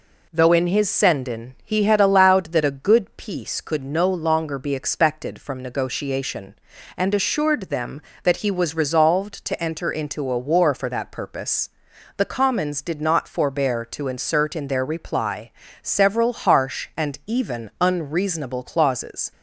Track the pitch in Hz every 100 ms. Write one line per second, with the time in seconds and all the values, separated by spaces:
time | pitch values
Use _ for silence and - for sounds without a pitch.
0 | _ _ _ 160 165 170 175 202 208 -
1 | 196 147 127 113 120 - - 214 208 208
2 | 196 196 190 185 175 165 147 139 - 226
3 | 190 - - 156 104 - - 151 135 156
4 | 185 180 160 160 156 139 143 135 - -
5 | 160 - 120 107 - 131 127 131 131 -
6 | 139 135 135 113 98 - _ - - -
7 | 190 202 - - 302 294 190 135 123 135
8 | - - - 175 208 180 170 160 143 160
9 | 156 180 202 - - - 165 160 170 -
10 | 147 - 135 123 127 170 170 135 127 120
11 | 101 - 98 87 104 - - _ _ -
12 | - - 196 - 262 233 147 147 - 151
13 | 156 160 - - 143 135 135 117 117 -
14 | 139 127 - 151 151 160 143 131 131 165
15 | - 147 110 98 117 _ - - - -
16 | 196 214 233 226 - 151 135 - - -
17 | 151 139 - 240 185 117 113 _ 180 180
18 | 143 160 196 165 127 123 127 170 147 127
19 | - - - _